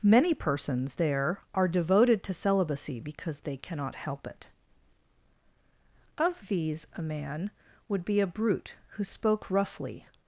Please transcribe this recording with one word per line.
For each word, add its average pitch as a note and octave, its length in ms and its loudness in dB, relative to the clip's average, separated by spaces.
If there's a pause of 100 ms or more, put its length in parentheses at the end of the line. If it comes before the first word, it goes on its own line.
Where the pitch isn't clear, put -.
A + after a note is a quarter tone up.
Many B3 300 6
persons C3+ 600 -2
there D3 480 0 (140)
are F#3 120 4
devoted F#3 560 4
to F#3 100 -6
celibacy D#3+ 680 0
because D3+ 400 -8
they C#3 160 -6
cannot C#3+ 400 -6
help - 320 -8
it. - 200 -14 (1700)
Of E4+ 300 0
these D#3+ 400 0 (100)
a E3 60 -6
man D3+ 480 -6 (380)
would F#3+ 160 -2
be G3+ 160 2
a G3 60 2
brute G#3 500 -2 (140)
who - 120 -6
spoke - 480 0
roughly. F3 580 -2 (180)